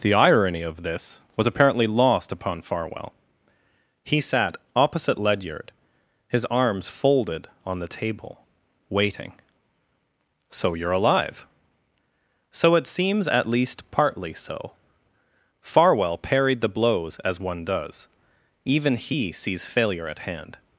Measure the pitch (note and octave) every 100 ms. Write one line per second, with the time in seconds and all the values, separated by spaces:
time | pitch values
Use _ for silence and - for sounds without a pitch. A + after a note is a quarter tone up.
0 | G#2+ G2+ D#3+ C#3 F#2+ E2+ E2 D#2+ E2 E2
1 | - - _ - A2 - C#3 A2+ A2+ A2
2 | C3 G2+ - - G2+ E2+ - F2 D#2+ D2
3 | - _ _ _ _ _ _ _ _ _
4 | - D3+ - B2+ F#2+ - _ B2 C#3+ D#3+
5 | - - G#2 G#2 F2+ D2+ - _ _ _
6 | _ _ _ B2 G#2+ A#2+ B2 G2 - -
7 | C#3 C#3 F#2+ D#2+ - _ F#2 F2+ F2 -
8 | A2+ G#2+ - - _ _ _ _ _ G2
9 | G#2 - - - _ _ _ _ _ _
10 | _ _ _ _ _ - F#2 E2 F2 F#2
11 | A2 F3+ - - - _ _ _ _ _
12 | _ _ _ _ _ - E3 E3+ C3 -
13 | F#3 G#3+ F3+ B2 A2+ A#2+ B2 - - -
14 | D3 - F2 D2+ - D#2 - _ _ _
15 | _ _ _ _ _ _ - D#3+ F3+ C3
16 | F2+ E2+ - C3+ C3+ B2+ A2 G#2 A#2 G2+
17 | E2 - F#2 F2 F#2 F2 E2+ F#2 D2+ -
18 | - _ _ _ _ _ - D3 D3 A#2+
19 | - D#3+ G2 - - F2+ - - A2 F2
20 | E2 - - E2 D#2 - _